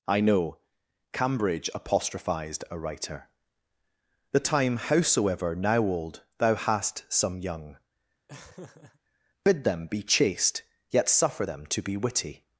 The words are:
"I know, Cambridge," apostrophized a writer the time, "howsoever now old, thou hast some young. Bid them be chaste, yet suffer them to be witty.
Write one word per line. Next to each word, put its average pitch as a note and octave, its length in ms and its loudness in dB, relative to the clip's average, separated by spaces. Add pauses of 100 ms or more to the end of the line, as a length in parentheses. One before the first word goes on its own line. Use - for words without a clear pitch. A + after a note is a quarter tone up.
"I G2+ 140 2
know, F#2+ 360 4 (560)
Cambridge," G#2+ 600 0
apostrophized E2 960 -4
a F2+ 60 -8
writer D#2 520 -8 (1040)
the C3+ 80 4
time, C3 360 2
"howsoever G2+ 800 0
now G#2 240 2
old, F2 420 -2 (160)
thou A2+ 160 4
hast - 560 -2
some F#2 300 -2
young. D#2+ 380 -8 (1700)
Bid E3 200 4
them E2+ 220 0
be G#2+ 160 -6
chaste, - 600 2 (280)
yet - 200 2
suffer - 360 2
them D2+ 260 -4
to - 140 -2
be G2+ 140 -4
witty. - 500 -4 (140)